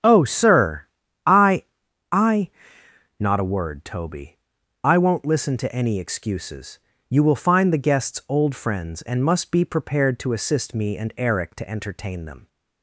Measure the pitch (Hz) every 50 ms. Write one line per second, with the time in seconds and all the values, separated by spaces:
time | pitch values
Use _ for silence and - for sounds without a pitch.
0 | - 226 240 196 143 - - - - 226 185 139 101 80 78 73 - _ _ _
1 | _ _ _ _ _ 151 185 202 202 196 190 - _ _ _ _ _ _ _ _
2 | _ _ - 196 214 226 220 208 190 - _ _ - - - - _ - _ _
3 | _ _ _ _ 107 101 101 101 95 92 98 98 85 80 76 71 _ - - 90
4 | 85 78 76 71 69 - _ _ _ _ _ _ _ _ _ _ - 139 165 180
5 | 175 180 180 - - 147 160 147 - 143 135 117 - 113 - 123 123 117 107 95
6 | 87 - - - - 107 98 90 - - 73 67 67 - - _ _ _ _ _
7 | _ _ 127 143 147 151 143 - - 180 180 185 190 185 165 143 127 147 143 131
8 | - - - - _ - 139 147 151 147 131 - - 120 104 92 85 82 82 -
9 | - - 123 127 131 156 180 175 - _ - 175 175 _ - 160 - - 143 147
10 | 139 135 127 - - 131 117 107 - - 151 127 - - - 110 107 104 101 78
11 | 113 110 - - 127 120 110 95 85 - _ - - - 107 107 - 104 90 -
12 | - 98 92 87 82 78 69 62 - _ _ _ _ _ _ _